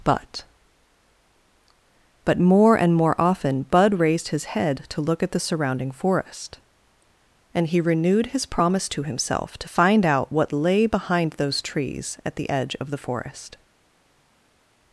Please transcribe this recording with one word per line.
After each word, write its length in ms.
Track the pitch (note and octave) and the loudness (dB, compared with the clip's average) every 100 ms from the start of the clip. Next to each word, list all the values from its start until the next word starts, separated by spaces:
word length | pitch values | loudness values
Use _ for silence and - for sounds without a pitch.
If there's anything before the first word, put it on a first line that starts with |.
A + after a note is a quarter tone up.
But 420 | - C3+ - - - _ _ _ _ _ _ _ _ _ _ _ _ _ _ _ _ _ | 0 -2 -4 -16 -18 _ _ _ _ _ _ _ _ _ _ _ _ _ _ _ _ _
but 160 | - - | -2 2
more 360 | F3+ F#3+ A3 | 4 6 6
and 200 | A3+ E3+ | 6 4
more 240 | E3+ D#3+ - | 4 2 2
often 440 | E3+ F#3 C#3 C3+ | 0 0 -2 -2
Bud 320 | C3+ F3+ G#3 | 2 4 4
raised 320 | F#3+ D#3+ E3 - | 4 0 0 -2
his 160 | D3+ | -6
head 400 | - A3 F3 C3+ - | -4 -2 -2 -2 -6
to 120 | - | -6
look 220 | D3+ E3 | -2 -2
at 80 | F3+ | -2
the 80 | F3+ | -2
surrounding 520 | - D#3+ C#3 C3 C3 | -4 -2 -2 -2 -6
forest, 680 | C3+ F#3+ F3 - - - - _ _ _ _ _ _ _ _ _ | -4 0 0 -2 -14 -16 -18 _ _ _ _ _ _ _ _ _
and 120 | F3 | -2
he 160 | E3 F3 | 0 0
renewed 460 | E3 D#3+ E3+ G3+ B3 | 2 2 2 2 0
his 180 | C4+ | -4
promise 420 | - - F3 F#3+ - | -4 0 0 0 -2
to 120 | - | -6
himself 560 | D3 B2 - - - - | -6 -8 -4 -4 -6 -12
to 100 | |
find 400 | - - F3 A3 | -6 2 4 4
out 280 | F3 C#3 - | 4 2 0
what 180 | D3+ D3 | -2 0
lay 340 | D3 E3 G3 | 0 0 2
behind 480 | A3+ G3 - F3 D#3+ | 2 0 -2 0 -2
those 280 | - C#3+ C#3 | -2 -4 -4
trees 560 | - D#3 C3+ C2 - - | -4 -4 -4 -6 -10 -8
at 100 | - | -8
the 140 | - - | -6 -4
edge 260 | C#3+ C3 - | -4 -4 -8
of 100 | C#3 | -8
the 60 | C#3 | -8
forest. 600 | - B2 C3+ - - - _ _ _ _ _ _ _ _ _ _ _ _ _ | -6 -6 -8 -14 -20 -20 _ _ _ _ _ _ _ _ _ _ _ _ _